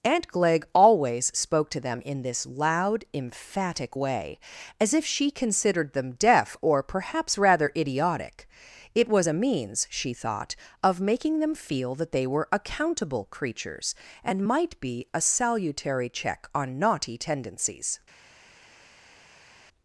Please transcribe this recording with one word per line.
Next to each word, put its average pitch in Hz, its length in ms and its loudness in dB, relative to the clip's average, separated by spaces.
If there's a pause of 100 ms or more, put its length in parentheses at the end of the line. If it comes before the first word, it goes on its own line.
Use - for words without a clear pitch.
Aunt 320 240 0
Glegg 165 460 2
always 151 520 6 (120)
spoke 151 320 0
to 151 100 -6
them 120 220 -4
in 139 220 -6
this 123 240 -4
loud, 165 640 0
emphatic 143 880 -6
way, 127 420 -4 (400)
as 208 140 2
if 311 120 2
she - 240 0
considered 196 640 0
them 127 200 -4
deaf, 190 480 4
or 147 220 4
perhaps - 540 -4
rather 180 380 6
idiotic; 143 720 -2 (480)
it 233 140 4
was 196 180 4
a 160 80 2
means, 160 560 -2
she - 240 -4
thought, 110 420 -6 (280)
of 185 180 2
making 254 380 0
them 311 160 0
feel 131 400 -4
that 160 160 -4
they 131 160 0
were 143 240 0
accountable 202 760 -2
creatures, - 680 -8 (280)
and 196 240 -2
might 311 360 0
be 123 340 -6
a 165 60 -2
salutary 151 880 -2
check - 440 -6
on 135 280 -4
naughty 170 360 0
tendencies. 120 840 -6 (1800)